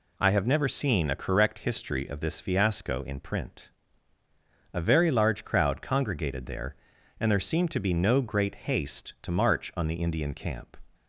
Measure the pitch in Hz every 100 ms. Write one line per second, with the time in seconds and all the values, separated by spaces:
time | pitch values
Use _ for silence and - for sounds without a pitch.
0 | _ _ 95 101 104 147 139 - 143 104
1 | 76 71 - 95 107 - - - - 67
2 | - 76 80 - - 92 107 113 - 65
3 | 65 69 - 101 69 - - _ _ _
4 | _ _ _ _ _ _ _ 92 87 143
5 | 175 120 107 107 - 98 73 69 - 135
6 | 120 76 76 65 62 57 65 - _ _
7 | _ - 113 101 - 160 175 123 95 85
8 | 95 135 120 104 101 - - 117 71 -
9 | - - - 87 113 80 - - 80 82
10 | 85 80 73 71 85 60 57 - - _